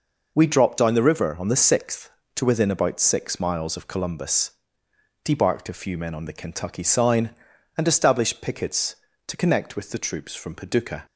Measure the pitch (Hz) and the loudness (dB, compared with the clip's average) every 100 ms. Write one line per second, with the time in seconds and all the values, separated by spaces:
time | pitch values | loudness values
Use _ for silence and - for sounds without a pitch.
0 | _ _ _ 156 160 139 120 - 117 117 | _ _ _ 2 4 6 4 4 4 6
1 | 127 160 85 76 95 135 - - - - | 4 2 -2 -2 0 2 4 2 0 -12
2 | - _ _ - 123 113 101 95 90 - | -12 _ _ -2 0 2 2 2 -2 2
3 | - - - - 87 85 80 - - 95 | 0 0 -4 -4 -2 -2 -4 -8 -6 -4
4 | 90 80 69 - - _ _ _ _ _ | -4 -6 -2 -2 -2 _ _ _ _ _
5 | _ _ - 147 95 - - 90 98 87 | _ _ -2 2 2 0 -8 -10 -6 -6
6 | 82 78 78 - 85 - 87 - 85 - | -6 -6 -10 -10 -10 -8 -8 -4 0 2
7 | 120 117 113 - _ _ _ - 160 156 | 4 2 0 -8 _ _ _ -4 0 4
8 | 147 123 113 - - - 82 - - - | 4 4 0 -2 -8 -6 -4 -4 -4 -8
9 | _ _ - - 175 123 - - - - | _ _ -16 -2 2 2 -2 -10 -8 -8
10 | - 80 - - 87 78 90 120 - 76 | -6 -8 -8 -12 -12 -12 -2 -2 -2 -12
11 | - | -12